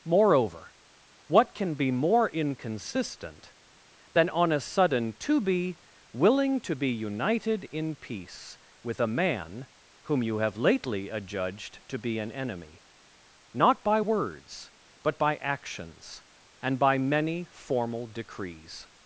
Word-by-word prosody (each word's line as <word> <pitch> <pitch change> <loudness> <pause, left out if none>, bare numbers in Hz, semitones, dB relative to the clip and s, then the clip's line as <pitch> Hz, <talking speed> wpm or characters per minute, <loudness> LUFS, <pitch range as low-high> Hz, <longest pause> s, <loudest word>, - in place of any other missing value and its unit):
Moreover, 165 - +4 0.5
what 225 +9 +6
can 190 -7 -3
be 135 -2 +1
more 175 - +4
inconsistent 140 - -5 0.6
than 165 +1 +6
on 170 -1 +2
a 150 - +3
sudden 125 - +2
to 295 - +1
be 180 -4 -1 0.3
willing 265 - +4
to 165 - -3
be 135 -1 -1
united 190 - -1
in 155 0 -5
peace 105 -9 -12 0.3
with 115 -1 -6
a 120 - +2
man 120 - -2 0.4
whom 150 -5 0
you 110 -1 -2
have 110 -2 -1
lately 110 -5 +1
adjudged 100 -1 -7
to 130 - -6
be 115 -2 -3
an 110 +1 -5
enemy, 95 - -9 0.7
not 255 +2 +5
by 215 +1 +4
words, 205 - -3 0.3
but 155 - 0
by 150 0 +2
actions 90 - -7 0.4
and 130 0 -1
by 135 -1 +5
many 155 +6 0
formal 120 -1 -3
decrees? 95 -7 -11
135 Hz, 130 wpm, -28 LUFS, 110-175 Hz, 0.7 s, what